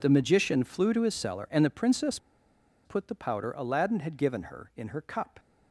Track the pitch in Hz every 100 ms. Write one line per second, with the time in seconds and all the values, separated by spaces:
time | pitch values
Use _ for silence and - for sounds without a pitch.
0 | 143 143 123 190 - 135 123 - 202 233
1 | 226 - 107 92 104 156 151 - 240 254
2 | 302 - _ _ _ _ _ _ _ 202
3 | - 208 - 107 110 - 123 139 196 220
4 | 151 147 139 117 82 - - - 110 143
5 | - 233 - - _ _ _